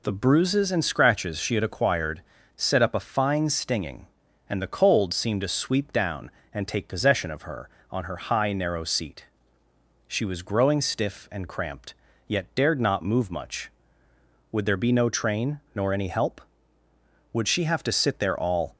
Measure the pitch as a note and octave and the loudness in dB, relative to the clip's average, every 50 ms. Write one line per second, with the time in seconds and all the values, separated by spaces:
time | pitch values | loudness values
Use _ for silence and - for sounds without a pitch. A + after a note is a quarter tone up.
0 | - G#2 G2 G2+ - B2+ C#3+ D#3+ F3+ F3+ G3 G#3 G3+ F3+ F#3 E3+ D#3 - - - | -2 -4 -4 2 4 6 6 6 4 4 2 0 0 2 0 0 0 0 2 4
1 | C#3 B2 G#2+ - - F2+ D#2 D#2 - - A#2 G#2+ G#2+ G#2+ - - A#2 G2+ F2+ E2+ | 6 6 4 4 -2 -6 -4 -4 -4 0 0 0 0 0 0 0 2 2 2 2
2 | D#2+ D#2 D#2 G2 - _ _ _ _ _ _ - - - - B2+ A#2 A2 - G2 | 0 -2 -4 -6 -12 _ _ _ _ _ _ -6 -2 0 4 4 4 2 2 -4
3 | - - - C#3 C3 C#3 D3 D3+ D#3 D3+ C#3+ - - - B2+ G#2+ F2 C#2+ B1 G1+ | -6 -2 -2 0 0 2 0 0 0 0 -2 -4 -2 -2 -2 -2 -2 -6 -10 -12
4 | - - _ _ _ _ _ _ _ _ - G2 F#2 - - - F#3+ G3+ E3 A2+ | -16 -20 _ _ _ _ _ _ _ _ -4 -4 -4 -4 2 4 6 6 6 6
5 | G2+ F2 - - - A#2 G#2+ G2 F#2+ F#2 - - - - B2+ C#3 C#3 - - A#2+ | 4 2 -2 -4 -2 -2 -2 -2 -2 -4 -4 -6 -2 0 0 -2 -2 0 -2 0
6 | G2 F2 D#2 C2+ A#1 - _ _ _ _ - G#2 G2 - - G#2 - - - F2 | 0 0 -4 -6 -10 -14 _ _ _ _ -6 -6 -6 -2 -4 -4 -4 -4 -6 2
7 | G2 C#3 C#3 - - E2+ D#2 D2 - E2+ C#2+ A#1+ B1+ - _ _ _ _ - F#2+ | 4 4 4 4 0 -6 -8 -10 -10 -12 -12 -12 -12 -18 _ _ _ _ -8 -8
8 | E2+ F2 F2+ F2 - - A#2 A2 G#2 G#2 G2+ F#2+ F2+ F2 F2 E2 E2 - - - | -6 -6 -10 -10 -4 -2 0 0 2 0 0 -2 -2 -2 -2 -4 -4 -4 -4 -4
9 | E2 D2 - - - _ _ _ _ _ _ _ _ _ _ _ _ _ _ _ | -6 -8 -14 -18 -20 _ _ _ _ _ _ _ _ _ _ _ _ _ _ _
10 | _ _ - - A#2 G2 F#2 F2 F#2+ - G2+ A2 B2+ C#3+ D3+ D3 C#3 - - - | _ _ -6 -4 -2 -2 -4 -6 -6 -2 2 4 4 4 4 2 0 -2 -2 -2
11 | G#2+ G2+ - - - - - G2+ F2+ - - - F2 D2+ C#2+ C#2 - - - _ | -2 -4 -4 -10 -18 -12 -10 -8 -8 -8 -6 -6 -6 -6 -6 -12 -14 -20 -20 _
12 | _ _ _ _ _ - G#2+ G2 F2+ - _ - C3+ D#3 D#3+ C3+ A#2 G#2 G2 F2+ | _ _ _ _ _ -2 -2 -2 -2 -2 _ 2 2 2 4 2 2 2 2 2
13 | D#2+ F#2+ A2 B2+ A#2 F2+ F2 D2 B1 - - - - - _ _ _ _ _ _ | 0 0 0 0 0 -2 -6 -8 -8 -8 -10 -12 -12 -14 _ _ _ _ _ _
14 | _ _ _ _ _ _ _ _ _ _ - G#2+ G2+ G#2 G2+ F#2 A#2 A#2+ B2 A#2+ | _ _ _ _ _ _ _ _ _ _ -2 0 2 2 2 2 2 2 4 4
15 | A#2+ A#2+ - - - A2+ G#2 G#2+ A#2+ C#3 D3+ C#3+ _ _ _ G2+ G2 G2 G2 G2+ | 4 2 0 0 -2 0 0 0 -2 -4 -4 -6 _ _ _ -2 -2 0 0 0
16 | G2 F2+ - A2 B2 F3 - - - _ _ _ _ _ _ _ _ _ _ _ | -2 -2 0 0 -2 -2 -2 -10 -20 _ _ _ _ _ _ _ _ _ _ _
17 | _ _ _ _ _ _ - A#2 A2 - - F3+ E3+ D#3 E3+ D3+ - A#2+ - - | _ _ _ _ _ _ -4 -2 0 0 0 0 0 0 -2 -2 -2 -2 -2 0
18 | - C#3+ - _ G#2 F#2+ F2 - D#2+ F2+ F2+ F2 D#2+ C#2 - | 0 0 0 _ 0 0 0 0 -2 0 0 0 -2 -4 -6